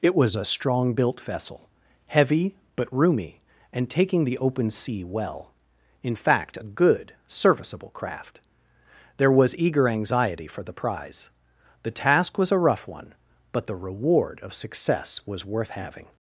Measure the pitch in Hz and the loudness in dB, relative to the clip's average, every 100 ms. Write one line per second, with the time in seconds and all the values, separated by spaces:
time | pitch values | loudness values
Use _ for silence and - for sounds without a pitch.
0 | 170 185 120 101 98 - 139 127 127 117 | 4 4 2 2 -4 -2 0 0 2 2
1 | 120 - - 92 - - _ _ _ _ | 0 0 -8 -8 -8 -14 _ _ _ _
2 | _ 151 135 156 190 - _ - 120 131 | _ 2 4 2 0 -6 _ -6 -4 2
3 | 170 131 80 - _ _ _ 120 127 165 | 2 2 -2 -14 _ _ _ -6 -2 0
4 | 185 175 135 127 131 131 110 - - 104 | 2 2 0 0 -2 0 -2 -2 -6 -6
5 | 90 104 98 71 - _ _ _ _ _ | -6 -6 -6 -8 -14 _ _ _ _ _
6 | 123 117 - 123 - - 104 104 175 123 | -6 -2 2 2 0 -14 -14 4 4 4
7 | - - _ - 196 156 92 - - - | -2 -20 _ 2 2 2 -4 -12 -14 -10
8 | - 76 - - _ _ _ _ _ - | -10 -10 -16 -20 _ _ _ _ _ -20
9 | _ - 135 135 127 - 170 147 123 110 | _ 2 4 6 4 2 0 2 2 0
10 | 104 123 113 85 78 - 90 - 120 90 | 0 0 0 -4 -10 -12 -12 -6 -6 -6
11 | 73 - - _ _ _ _ _ 113 - | -10 -16 -20 _ _ _ _ _ -10 -2
12 | 135 147 180 - 185 196 165 104 - 78 | 2 4 2 0 0 4 4 2 -6 -16
13 | - _ _ _ _ 120 - 95 92 95 | -16 _ _ _ _ -6 -6 -10 -8 -4
14 | 139 165 98 - 98 - - - - 95 | 2 2 2 -8 -12 -10 -8 -4 0 0
15 | - - - 95 98 110 110 - 98 - | -2 -10 -8 -8 -4 -4 -4 -8 -12 -14
16 | - _ _ | -20 _ _